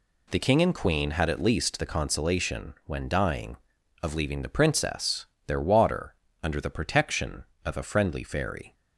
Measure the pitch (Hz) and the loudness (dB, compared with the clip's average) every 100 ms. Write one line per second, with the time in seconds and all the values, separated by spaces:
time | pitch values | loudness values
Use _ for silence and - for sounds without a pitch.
0 | _ _ _ - - 139 180 - 95 78 | _ _ _ -2 4 4 4 2 2 2
1 | 73 80 82 - 113 98 - - 78 82 | 0 0 0 2 2 2 -2 -4 -4 -2
2 | 71 - 78 90 - 58 - - - 69 | -2 0 0 0 -2 -6 -10 -16 -8 -6
3 | 65 90 95 65 55 64 _ _ _ _ | -2 0 2 0 -6 -14 _ _ _ _
4 | 85 78 73 69 65 - 156 147 - - | -4 -2 -2 -4 -4 2 4 4 -2 -4
5 | - - - _ - 71 76 107 92 62 | -4 -6 -10 _ -4 -2 4 6 6 2
6 | - _ _ _ 80 73 69 - 78 147 | -8 _ _ _ -4 -2 -4 -6 0 0
7 | - - - - - _ 82 76 69 104 | 2 -4 -4 -8 -18 _ -8 -6 0 2
8 | 98 67 62 73 58 - - _ _ | 2 -2 -6 -4 -4 -8 -14 _ _